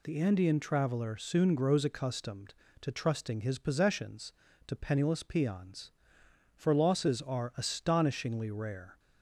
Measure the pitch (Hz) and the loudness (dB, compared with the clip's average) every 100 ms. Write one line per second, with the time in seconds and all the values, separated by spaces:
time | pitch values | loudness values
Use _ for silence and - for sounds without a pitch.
0 | - 151 180 202 175 151 - 147 135 120 | -6 -2 2 4 4 2 2 0 0 -2
1 | 113 110 - 175 185 151 135 147 139 - | -4 -6 0 4 4 4 4 4 2 -2
2 | 131 - - 98 98 - _ - - - | -4 -4 -8 -12 -16 -20 _ -10 -8 -2
3 | 160 143 - 110 113 127 - 139 202 196 | 0 0 -4 -4 -4 -4 -4 2 2 0
4 | 104 104 - _ _ _ - - - 143 | -10 -12 -18 _ _ _ -10 -8 0 2
5 | 147 165 - 170 131 92 92 - - _ | 2 0 -2 -2 -2 -4 -14 -18 -20 _
6 | _ _ - _ _ _ - 147 165 185 | _ _ -20 _ _ _ 2 4 4 4
7 | 170 117 131 127 120 - - - - 165 | 0 0 -4 -6 -4 -6 -6 -4 0 4
8 | 156 - 127 113 110 104 110 95 92 - | 2 0 -4 -4 -4 -4 -6 -8 -14 -20
9 | _ _ | _ _